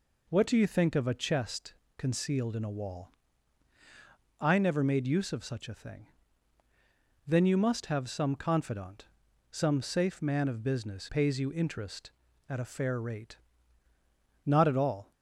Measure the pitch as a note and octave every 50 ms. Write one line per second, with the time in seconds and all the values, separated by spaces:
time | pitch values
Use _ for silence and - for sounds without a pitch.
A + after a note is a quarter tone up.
0 | _ _ _ _ _ _ D#3+ F#3 G#3+ - B3 A#3 G#3+ F#3 - F3+ F3 D#3+ - D3+
1 | A#2+ B2+ B2 - - - E3 C#3 A2+ - - - _ - _ _ _ _ _ -
2 | - C3 A#2+ - - - C#3+ C3 A#2+ A#2 G#2+ A2+ A2 G#2+ G#2 G#2 G#2 G2 F2+ F2
3 | F#2 - _ _ _ _ _ _ _ _ _ _ _ _ _ _ - - - -
4 | - - - _ _ _ _ _ - D3+ F3 G3+ G3 F3+ D3 D3 C#3 C#3 C#3 C#3
5 | B2 B2+ D3 F#3+ F#3+ - D#3+ B2 - - B2 G#2+ - - G#2+ - - A2+ G#2 G2
6 | G#2 _ _ _ _ _ _ _ _ _ _ _ _ _ _ _ _ _ _ _
7 | _ _ _ _ _ C#3 D#3 E3+ F3+ F#3 F#3 F#3+ G#3 A#3 A#3 - - - D#3 C#3
8 | C3 B2 - - D3+ C#3 C#3 - - E3+ E3 D#3+ - - A#2 G2+ F#2 F#2 G2 -
9 | - _ _ _ _ _ _ _ _ _ - - - D3+ C#3+ C#3 B2 - - F3
10 | F3+ F#3+ - - D#3 C#3+ C#3+ C#3+ C#3+ C3+ A#2+ A2 A2 C3 C3+ B2+ G#2+ G#2+ G2 F#2+
11 | - - - D3+ D3 C#3+ C3+ C3 C3+ C3+ D#3 E3 E3+ D3+ - - G#2 G2 - -
12 | - - _ _ _ _ _ _ _ - C#3 B2 B2 - - - C#3 C3 B2+ A#2+
13 | A2+ A#2+ A2+ G#2 A2+ _ - _ _ _ _ _ _ _ _ _ _ _ _ _
14 | _ _ _ _ _ _ _ _ _ C#3+ C#3+ D3+ E3 D#3 B2+ C3 C#3 C#3+ G#2 G2
15 | - _ _ _